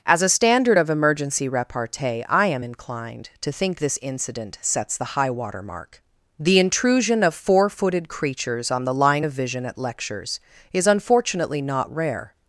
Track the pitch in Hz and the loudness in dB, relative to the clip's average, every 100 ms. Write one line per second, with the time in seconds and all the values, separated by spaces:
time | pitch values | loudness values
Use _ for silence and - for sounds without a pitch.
0 | - 165 190 - 233 240 240 190 156 156 | 4 4 4 4 4 4 6 4 4 2
1 | 151 147 143 - 135 127 123 123 117 - | 2 2 -2 -4 -2 -2 -2 -6 -6 -4
2 | 131 117 - 170 202 131 120 120 - 117 | -4 -4 0 2 2 0 -6 -12 -10 -10
3 | 117 117 - _ 147 - 196 175 147 - | -10 -12 -18 _ -8 -2 -4 -2 -4 -4
4 | 135 131 - 117 104 - - 123 107 - | -6 -6 -8 -8 -10 -8 -4 -4 -4 -6
5 | 123 - 135 120 110 101 98 87 - - | -4 -2 -2 -2 -6 -8 -10 -12 -14 -20
6 | _ _ _ - 156 190 185 - 247 254 | _ _ _ -4 4 4 4 2 2 4
7 | 208 226 180 - - 190 202 - 190 175 | 2 2 2 0 2 4 4 0 -2 -2
8 | 165 - 151 131 - 120 117 127 127 131 | -4 -4 -4 -4 -4 -4 -2 -2 0 4
9 | 139 143 151 135 127 127 123 - 127 - | 4 4 -2 -4 -4 -4 -8 -6 -8 -6
10 | - 104 - - _ - _ 185 185 208 | -8 -8 -8 -12 _ -20 _ 0 2 2
11 | - 247 233 180 160 151 139 135 - 147 | 4 2 2 -4 -2 -2 -2 -2 -2 -2
12 | 160 110 - _ | -2 -4 -8 _